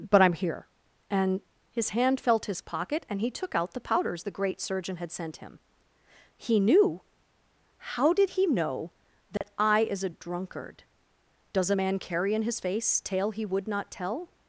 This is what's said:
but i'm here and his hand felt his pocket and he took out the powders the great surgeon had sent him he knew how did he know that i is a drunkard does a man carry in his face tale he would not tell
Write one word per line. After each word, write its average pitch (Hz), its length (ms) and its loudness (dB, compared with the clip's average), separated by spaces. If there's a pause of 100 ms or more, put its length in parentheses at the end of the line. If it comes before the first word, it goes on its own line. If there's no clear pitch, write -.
but 196 120 8
i'm 180 120 6
here - 340 -6 (420)
and 190 320 0 (300)
his - 180 -2
hand 254 300 2
felt 226 260 2
his 196 140 -4
pocket 185 500 -6
and 202 120 -4
he 214 100 -2
took - 240 -6
out 175 180 -2
the 247 60 -6
powders 220 440 -2
the 196 80 -6
great 196 280 -4
surgeon 190 380 -4
had 170 140 -6
sent 160 260 -6
him 80 220 -18 (760)
he 226 240 2
knew 196 440 6 (720)
how 269 340 0
did 381 200 4
he 381 140 2
know 160 460 0 (400)
that - 260 -6
i 214 260 4
is 202 200 -2
a 190 60 -2
drunkard 175 760 -8 (680)
does 185 180 2
a 202 60 2
man 190 260 0
carry 185 340 -2
in 220 100 0
his 226 180 -2
face 190 420 -2
tale 196 300 -2
he 208 140 -4
would 190 220 -2
not 202 220 -4
tell 226 400 -6 (200)